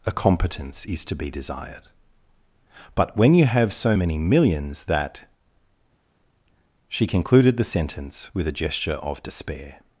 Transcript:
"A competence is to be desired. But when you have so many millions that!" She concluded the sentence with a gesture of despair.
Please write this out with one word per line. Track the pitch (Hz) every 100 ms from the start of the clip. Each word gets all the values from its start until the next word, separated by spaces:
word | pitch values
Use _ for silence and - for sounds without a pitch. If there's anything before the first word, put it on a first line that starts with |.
"A | -
competence | - 104 87 87 - 69 69
is | - 87
to | -
be | 73 73
desired. | 69 67 67 65 - _ _ _ _ _ _ _ _ _ - -
But | - 87 -
when | 120
you | 175 135
have | 123 113
so | - 117
many | 101 87 78
millions | 82 147 139 76 73 73
that!" | - 78 71 - - _ _ _ _ _ _ _ _ _ _ _ _ _ _ _ _
She | - 117
concluded | 95 85 127 127 117
the |
sentence | 113 90 76 - 69 - -
with | 98 78
a |
gesture | 71 80 - -
of | 73 71 71
despair. | - - - 73 71 - _ _